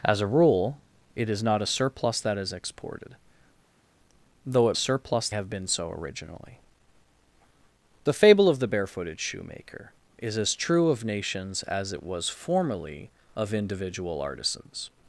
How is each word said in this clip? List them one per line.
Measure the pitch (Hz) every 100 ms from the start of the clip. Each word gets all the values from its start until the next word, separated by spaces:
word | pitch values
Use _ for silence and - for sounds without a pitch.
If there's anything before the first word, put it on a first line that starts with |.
As | - 104
a | 101
rule | 139 170 95 104 143 _ _ _
it | - 113
is | 101
not | 110 107
a | 101
surplus | - 135 - 120 113
that | 110 101
is | 95
exported, | 90 - - - - - - _ _ _ _ _ _ _ _ _ _ _ _ 135
though | 127 117
it | 92
surplus | - 131 - 120 -
have | 107 98
been | 104 92
so | - 82
originally. | 78 82 - 80 85 - 120 _ _ _ _ _ _ _ _ _ _ _ _ _ _
The | -
fable | 139 214 202 196
of | 135
the | 120
barefooted | 104 98 - 85 78
shoemaker | - 92 85 - - - - _ _ -
is | 113 107
as | 104
true | - - 170 165
of | 123
nations | 113 104 98 95 95 95
as | - 98 98
it | 87
was | 82 90 82
formerly | - - 180 170 98 76 73 - _ _ -
of | 107
individual | 107 101 95 95 90 87 78
artisans. | 71 65 - - - - - _